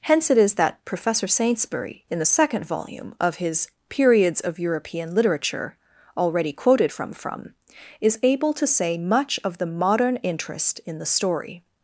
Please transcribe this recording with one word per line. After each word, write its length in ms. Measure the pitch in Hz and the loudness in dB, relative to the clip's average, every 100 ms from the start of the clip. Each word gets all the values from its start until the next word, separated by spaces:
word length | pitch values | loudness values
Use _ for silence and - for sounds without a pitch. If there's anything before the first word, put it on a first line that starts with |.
Hence 300 | - 320 320 | 4 2 6
it 60 | 233 | 4
is 180 | 202 | 6
that 280 | - 165 - | 4 0 0
Professor 440 | - 180 - 220 185 | -10 -4 -2 -2 -2
Saintsbury 760 | - 233 233 - 127 - - _ | 0 0 0 -4 -6 -8 -12 _
in 100 | 175 | -2
the 60 | |
second 420 | 156 - 302 233 | 0 2 2 0
volume 500 | - 165 - - - - | -4 -6 -6 -12 -14 -2
of 180 | 175 - | -2 -2
his 320 | 170 160 - _ _ | -4 -4 -8 _ _
Periods 520 | - 269 226 180 156 | 2 6 6 4 2
of 180 | 180 165 | -6 -4
European 560 | 170 160 - 165 165 | -4 -4 -6 -10 -2
Literature, 640 | 180 226 151 - - - _ _ _ _ - | 0 2 0 -4 -6 -10 _ _ _ _ -2
already 340 | 175 170 156 | 0 0 -2
quoted 400 | 143 247 254 156 | 0 4 4 4
from 240 | - - | 0 -10
from, 400 | - - - - _ _ - - - | -8 -8 -8 -12 _ _ -20 -20 -2
is 180 | 214 214 | -2 2
able 320 | 254 269 302 | 2 2 0
to 120 | 294 - | 0 -2
say 300 | - 170 170 | 0 -2 -2
much 420 | 175 180 - - | 0 0 0 -4
of 140 | 190 175 | -6 -4
the 80 | 170 | -6
modern 500 | 165 185 226 247 254 | 0 2 2 2 0
interest 640 | 185 160 - - - - - | -4 -6 -8 -6 -6 -6 -12
in 100 | 160 | -8
the 80 | 165 | -6
story. 580 | - 190 160 - 175 _ _ | -2 -2 -2 -6 -16 _ _